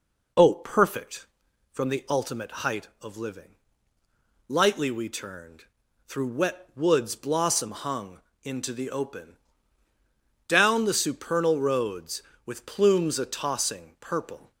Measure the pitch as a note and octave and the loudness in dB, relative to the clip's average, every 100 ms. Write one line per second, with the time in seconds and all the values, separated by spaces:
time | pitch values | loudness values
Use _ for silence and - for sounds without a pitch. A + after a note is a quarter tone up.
0 | _ _ _ - E3+ - - - G3+ - | _ _ _ 6 6 6 -2 4 4 2
1 | - - - _ _ _ _ - C3 C3+ | -10 -16 -16 _ _ _ _ -6 -2 -4
2 | - C#3 B2+ A#2 G#2 - C#3 G#2+ - _ | 0 0 0 -8 -8 -6 -4 -4 -8 _
3 | A2+ G#2 A2+ F#2+ - _ _ _ _ _ | -14 -8 -8 -10 -20 _ _ _ _ _
4 | _ _ _ _ - D3 G3 G3+ C#3 A#2 | _ _ _ _ -4 4 4 4 -4 -2
5 | A2+ - G2+ F#2 E2 D#2+ - _ _ _ | -6 -8 -10 -12 -16 -20 -20 _ _ _
6 | _ C#3 C3 A#2+ F3+ - - B2+ E3 D3+ | _ -6 -4 0 -2 -2 -18 -2 4 4
7 | A2+ - C#3 D#3 E3+ - A2+ G#2 C#3+ C3 | 4 -8 -2 2 2 0 -2 -8 -6 -6
8 | G2 F2+ _ _ C#3 C3 B2 A#2+ C3 C3+ | -6 -18 _ _ -8 -6 -6 -6 -6 -4
9 | C#3 F#2+ E2 D#2+ _ _ _ _ _ _ | -6 -8 -16 -20 _ _ _ _ _ _
10 | _ _ _ _ - E3+ G#3 A3+ G#3+ - | _ _ _ _ 2 4 6 4 0 0
11 | D#3 - - E3+ E3+ D3+ C3+ C3 A2 F#2 | -2 -6 -2 0 2 2 2 0 -2 -6
12 | E2 - - _ - A#2+ - - G3+ F#3+ | -12 -14 -14 _ -12 -12 -12 2 4 4
13 | D#3+ C3 B2 - D3 B2+ - - E2 _ | 2 -2 -4 -4 -4 -2 -4 -6 -16 _
14 | - E3+ - - - _ | -6 -6 -6 -18 -18 _